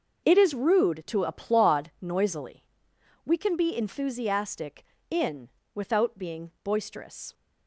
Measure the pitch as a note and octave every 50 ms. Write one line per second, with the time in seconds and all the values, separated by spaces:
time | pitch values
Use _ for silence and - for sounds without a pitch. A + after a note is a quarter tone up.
0 | _ _ _ _ _ C#4+ F4+ G4+ G4+ E4 C#4+ A#3 B3+ D#4 G4 F#4+ B3+ F3 D#3+ D#3
1 | - - - G3+ F#3 - - - - - A#3 A3+ G#3+ F3 D#3 D3 D3+ E3 _ _
2 | F#3+ F3 F3 F#3 G3+ G3+ E3+ D#3 C3+ F#2 - _ _ _ _ _ _ _ _ _
3 | _ _ _ _ _ B3 E4 E4+ - G#4 F4 D#4 E4+ E4 - - A3 G3+ - C#4
4 | C#4 C#4 A#3+ A#3+ A#3+ G#3 G3 G3+ G#3 G3+ - - D#3 D3 _ - _ _ _ _
5 | _ _ D#4 F4 D4 F3 D3 C#3 A#2+ B2 _ _ _ _ _ G#3 G3 _ A3+ G#3
6 | A3+ A#3+ _ F#3+ F#3 E3+ D#3+ D#3+ E3 E3 _ _ _ G3 G#3 G#3+ - - - C#3
7 | - - - - - - _ _ _ _ _ _ _